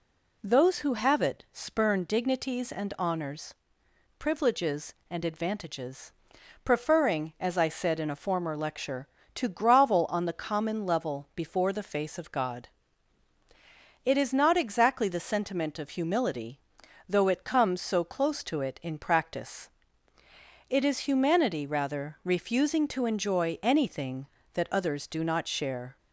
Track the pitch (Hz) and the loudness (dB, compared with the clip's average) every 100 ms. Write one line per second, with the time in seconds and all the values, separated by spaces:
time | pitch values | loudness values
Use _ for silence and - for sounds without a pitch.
0 | _ _ _ _ 196 240 359 - 285 220 | _ _ _ _ 2 6 6 2 -2 0
1 | 240 285 151 - - - - - 220 196 | 2 2 0 -2 -16 -14 -6 0 2 2
2 | 175 214 240 262 262 247 240 - 202 - | 0 -2 0 -2 -2 -4 -4 -6 -6 -2
3 | 180 165 143 151 - - _ _ _ _ | -2 -2 -4 -8 -14 -18 _ _ _ _
4 | _ _ 302 311 262 - 170 147 - _ | _ _ -4 0 0 0 -4 -4 -8 _
5 | _ 175 165 156 170 208 156 - 127 131 | _ -6 -6 -4 -4 -4 -8 -10 -10 -12
6 | - _ _ - - - - 240 - 320 | -18 _ _ -20 -20 -12 0 0 4 4
7 | 269 156 160 _ 180 175 160 - 175 160 | 4 0 -4 _ -2 0 0 0 -2 0
8 | 151 143 - 185 170 151 156 - - 131 | -4 -4 -2 -2 -2 -4 -6 -6 -8 -8
9 | 139 _ _ - 233 180 220 254 269 190 | -10 _ _ -6 -6 0 6 6 6 4
10 | 165 170 175 - - 208 220 220 190 165 | 2 -2 -2 -6 -4 -2 -2 -2 0 0
11 | 160 143 143 - 160 190 185 196 196 151 | 0 -8 -8 -8 -4 0 0 -2 -6 -6
12 | 151 - 156 143 127 120 120 _ _ _ | -6 -10 -8 -4 -4 -6 -14 _ _ _
13 | _ _ _ _ _ _ - - - _ | _ _ _ _ _ _ -20 -20 -20 _
14 | - 277 277 262 294 349 240 240 240 - | 0 2 2 4 6 4 4 4 2 4
15 | 208 175 - 214 202 185 156 160 147 - | -2 -2 -2 -4 -2 -2 -4 -4 -8 -4
16 | 165 208 240 127 113 131 _ _ - - | -2 0 0 -4 -10 -14 _ _ -20 -20
17 | - 202 190 185 - 202 214 180 - 185 | 0 4 4 2 2 2 4 2 0 0
18 | 165 - 285 285 - 156 135 - 170 156 | 0 0 0 0 -6 -4 -4 -6 -8 -8
19 | - 165 - - 117 - - _ _ _ | 2 2 2 -12 -10 -14 -18 _ _ _
20 | _ _ _ - - - _ 269 277 269 | _ _ _ -20 -20 -20 _ 0 2 0
21 | - 262 269 349 262 165 143 147 143 147 | 0 2 4 4 2 0 -2 -2 -2 -4
22 | 143 - 180 180 - 240 285 320 294 262 | -6 -8 -2 -2 2 0 2 2 0 0
23 | 233 214 208 185 165 165 214 294 254 - | -2 0 0 0 0 0 2 4 2 -2
24 | 135 131 139 _ _ - 165 196 180 143 | -6 -8 -10 _ _ -4 0 0 0 -4
25 | - 160 165 160 - - 139 123 123 - | -4 -4 0 -2 -2 -4 -4 -4 -10 -16
26 | _ | _